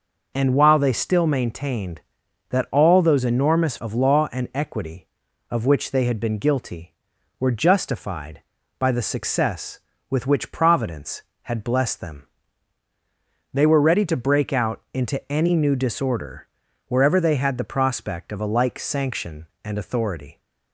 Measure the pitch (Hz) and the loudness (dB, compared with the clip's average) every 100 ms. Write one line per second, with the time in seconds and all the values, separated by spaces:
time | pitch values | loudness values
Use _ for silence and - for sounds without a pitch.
0 | _ _ _ 139 135 131 151 151 135 117 | _ _ _ -2 2 4 6 6 2 0
1 | - 180 165 139 120 - 143 120 95 80 | 0 0 2 0 -2 -4 -6 -4 -6 -10
2 | _ _ _ _ _ 131 - 139 160 185 | _ _ _ _ _ -4 0 4 6 6
3 | 165 143 123 123 143 165 165 - 113 113 | 4 2 2 0 2 2 0 -4 -6 0
4 | 131 147 156 123 123 135 151 117 80 82 | 2 2 2 -4 -4 -6 -4 -6 -6 -10
5 | _ _ _ _ _ 120 120 139 - 131 | _ _ _ _ _ -2 2 0 0 -2
6 | 123 113 110 107 143 139 - 82 82 _ | 0 -2 -2 0 0 0 -4 -12 -12 _
7 | _ _ _ _ 131 117 165 190 - 127 | _ _ _ _ -2 2 2 2 0 -6
8 | 101 82 73 78 _ _ _ _ 131 120 | -6 -8 -10 -16 _ _ _ _ 0 0
9 | - 120 - - 135 90 - - _ _ | -2 -6 -4 -2 -2 -2 -12 -16 _ _
10 | _ 131 127 139 - - 165 165 104 78 | _ -4 0 -2 -2 0 2 2 -2 -8
11 | 71 - _ _ - 117 117 127 120 - | -10 -14 _ _ -6 -6 0 0 0 -4
12 | 85 71 _ _ _ _ _ _ _ _ | -10 -12 _ _ _ _ _ _ _ _
13 | _ _ _ _ _ 135 151 156 151 185 | _ _ _ _ _ 2 4 6 6 2
14 | 202 143 127 143 139 135 113 110 _ 131 | 2 0 2 0 2 0 0 -4 _ -4
15 | 123 - _ 147 170 170 147 135 127 - | -2 -4 _ 0 2 2 2 2 -2 -2
16 | 135 113 71 71 - _ _ _ _ 127 | -4 -2 -6 -12 -20 _ _ _ _ 2
17 | 139 180 160 143 139 127 110 135 131 - | 2 4 2 0 0 -2 -4 0 -2 -2
18 | - 87 - 98 104 113 127 - - 143 | -6 -8 -8 -6 -2 0 0 -4 -6 -4
19 | 135 - 85 76 80 _ 107 104 - 123 | -4 -6 -10 -12 -16 _ -8 -6 -4 -2
20 | 110 82 71 - _ _ _ | -2 -4 -10 -20 _ _ _